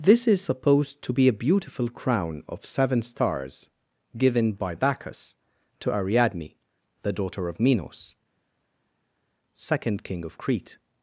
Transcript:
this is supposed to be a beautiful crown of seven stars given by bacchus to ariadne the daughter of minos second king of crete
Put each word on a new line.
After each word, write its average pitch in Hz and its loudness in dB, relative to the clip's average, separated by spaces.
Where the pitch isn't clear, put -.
this 220 6
is 202 4
supposed - 0
to 131 -4
be 127 4
a 123 6
beautiful 170 0
crown 92 -2
of - -10
seven 131 0
stars 73 -4
given 120 2
by 95 -6
bacchus - -4
to - -2
ariadne 101 0
the 101 -2
daughter 92 -4
of 85 -8
minos 117 -2
second 117 -4
king 87 -8
of - -12
crete - -4